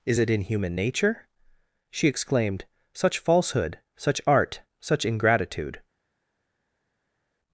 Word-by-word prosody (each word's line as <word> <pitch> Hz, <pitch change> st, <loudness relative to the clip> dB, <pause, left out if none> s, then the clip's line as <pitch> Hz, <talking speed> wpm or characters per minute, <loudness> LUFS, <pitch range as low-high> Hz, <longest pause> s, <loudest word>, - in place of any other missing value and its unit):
is 120 Hz, -1 st, +1 dB
it 115 Hz, -1 st, +2 dB
in 110 Hz, -2 st, +2 dB
human 95 Hz, -3 st, -4 dB
nature?" 130 Hz, -, 0 dB, 0.6 s
she 160 Hz, -, +1 dB
exclaimed. 115 Hz, -8 st, -1 dB, 0.3 s
"Such 185 Hz, -, +1 dB
falsehood, 170 Hz, +1 st, +1 dB, 0.2 s
such -, -, -1 dB
art, -, -, +3 dB, 0.2 s
such -, -, -1 dB
ingratitude!" 115 Hz, +1 st, 0 dB
115 Hz, 105 wpm, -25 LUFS, 105-145 Hz, 0.6 s, art